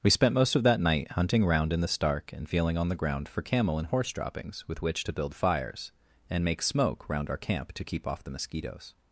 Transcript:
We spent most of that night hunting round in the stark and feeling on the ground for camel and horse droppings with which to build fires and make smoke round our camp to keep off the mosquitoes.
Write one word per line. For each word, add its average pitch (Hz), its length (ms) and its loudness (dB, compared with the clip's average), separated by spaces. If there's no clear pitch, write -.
We 107 60 6
spent 123 240 4
most 131 220 4
of 127 80 4
that 117 160 6
night 80 320 2
hunting 95 340 2
round 78 260 4
in 82 100 2
the 85 60 0
stark 73 460 -2
and 69 160 -8
feeling 82 300 2
on 85 100 0
the 90 80 0
ground 73 320 -2
for - 140 -6
camel 95 360 0
and 78 100 -4
horse 127 240 -2
droppings - 540 -8
with 80 160 -6
which 82 220 -2
to 85 80 -4
build 76 220 -4
fires 76 560 -2
and 87 140 0
make 85 180 0
smoke - 480 -2
round 73 200 -2
our 71 80 -4
camp 73 340 -4
to - 120 -8
keep - 220 -6
off 71 160 -6
the - 80 -12
mosquitoes. - 640 -8